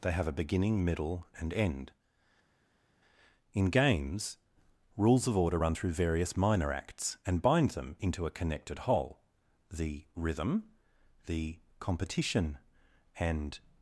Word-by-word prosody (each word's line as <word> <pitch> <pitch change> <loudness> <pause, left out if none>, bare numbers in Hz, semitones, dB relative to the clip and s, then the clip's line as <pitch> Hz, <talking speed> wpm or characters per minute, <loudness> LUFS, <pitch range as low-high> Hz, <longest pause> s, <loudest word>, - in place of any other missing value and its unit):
They 90 - 0
have 90 -1 -1
a 80 - -1
beginning, 95 +6 +1
middle, 85 0 -2
and 80 0 -5
end. 80 -12 -1 1.6
In 95 -1 +2
games, 105 - +3 0.6
rules 120 +4 +6
of 120 - +2
order 85 -2 +3
run 80 -1 +2
through 85 +2 -2
various 85 0 +1
minor 95 -6 +3
acts 70 -1 -4
and 90 -3 0
bind - - +6
them - - -8
into - - -2
a - - -4
connected 80 -3 -5
whole. - - 0 0.5
The 75 -2 -6
rhythm, 85 - -1 0.6
the 80 0 -4 0.2
competition, 75 -4 -1 0.6
and 80 -4 -2
85 Hz, 125 wpm, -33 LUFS, 80-95 Hz, 1.6 s, rules